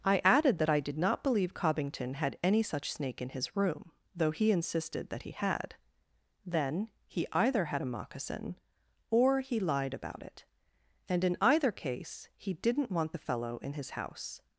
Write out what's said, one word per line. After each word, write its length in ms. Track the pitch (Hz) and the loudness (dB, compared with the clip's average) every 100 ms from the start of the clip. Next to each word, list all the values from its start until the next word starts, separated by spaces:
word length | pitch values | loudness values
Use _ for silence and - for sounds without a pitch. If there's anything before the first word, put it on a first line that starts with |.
I 160 | 196 196 | 4 4
added 340 | 185 247 311 175 | 6 6 6 4
that 120 | 156 | 4
I 100 | 151 | 2
did 180 | 147 143 | 0 0
not 260 | 185 - | 0 2
believe 300 | 277 226 180 | 0 2 0
Cobbington 600 | - 165 156 143 - 127 | 0 0 2 -2 -4 -6
had 220 | 135 147 - | -2 -2 0
any 200 | 185 214 | 2 2
such 280 | 220 147 - | 2 -4 -4
snake 300 | - 139 - | -4 -6 -4
in 80 | 127 | -6
his 260 | 131 - | -4 -4
room, 360 | - 196 - - _ _ | 0 0 -2 -10 _ _
though 160 | 165 156 | 0 0
he 200 | 156 220 | 4 4
insisted 580 | 185 165 165 - 156 - | 4 2 -2 -2 -8 -6
that 140 | - | -8
he 80 | - | -8
had. 440 | - 196 - - - _ _ _ _ _ _ | -4 -2 -2 -6 -12 _ _ _ _ _ _
Then 440 | 185 165 135 160 226 _ | -2 0 0 -2 -4 _
he 220 | _ - - | _ -4 -2
either 340 | 165 233 254 | 2 2 2
had 180 | 156 151 | 0 -2
a 40 | 131 | -4
moccasin, 720 | 117 - - - - - 180 _ _ _ _ _ | -4 -8 -10 -6 -6 -6 -10 _ _ _ _ _
or 320 | 226 262 269 | 4 4 2
he 180 | 262 226 | 0 0
lied 340 | 180 139 135 | 0 0 -2
about 300 | - 82 - | -4 -8 -8
it, 220 | - - _ _ _ _ _ _ - | -12 -16 _ _ _ _ _ _ -2
and 160 | 180 | 0
in 140 | 180 175 | 2 2
either 300 | 220 311 262 | 4 4 2
case 580 | - 135 123 - - - _ | 0 -4 -4 -8 -14 -18 _
he 160 | - | -6
didn't 380 | 175 226 254 269 | 0 0 2 0
want 220 | 175 156 | 0 0
the 60 | - | -4
fellow 400 | - 120 117 120 | -4 -2 -2 -4
in 140 | 139 | -6
his 180 | 147 131 | -6 -6
house. 500 | - 92 - - - _ | -8 -8 -10 -12 -14 _